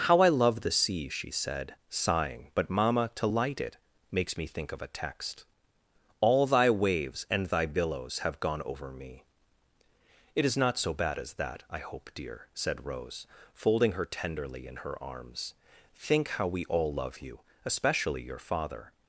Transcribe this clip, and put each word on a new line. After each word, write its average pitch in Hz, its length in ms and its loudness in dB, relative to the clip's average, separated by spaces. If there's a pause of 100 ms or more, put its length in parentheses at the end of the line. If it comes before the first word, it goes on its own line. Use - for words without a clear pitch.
"How 175 160 8
I 185 80 10
love 120 320 4
the - 100 0
sea," 80 380 0
she - 200 -8
said, 69 460 -6 (120)
sighing, 76 680 -2
"but, 90 160 0
mamma, 113 420 2
to - 140 -2
light 117 340 0
it 60 160 -6 (340)
makes 92 280 0
me 80 80 -4
think 76 260 -6
of 78 100 -10
a 73 60 -10
text - 560 -8 (800)
'All 131 240 6
Thy 127 240 6
waves 92 600 0
and 98 180 0
Thy 82 180 2
billows 76 540 -2
have 82 200 -2
gone 78 220 -2
over 67 320 -8
me.'" 65 320 -14 (1080)
"It 151 120 2
is 123 100 2
not 127 220 4
so 85 160 -2
bad 78 240 0
as 67 160 -8
that, 65 360 -6
I 78 100 -6
hope, - 340 -12
dear," 58 400 -10
said 67 320 -4
Rose, 64 400 -8 (260)
folding 113 400 4
her 87 140 -2
tenderly 69 640 -6
in 62 100 -12
her 71 260 -8
arms; 62 500 -10 (440)
"think 151 320 0
how 98 180 0
we 87 220 -2
all 80 240 2
love 67 260 -6
you, 64 220 -12 (240)
especially 120 560 0
your 64 180 -10
father. 78 540 -6 (140)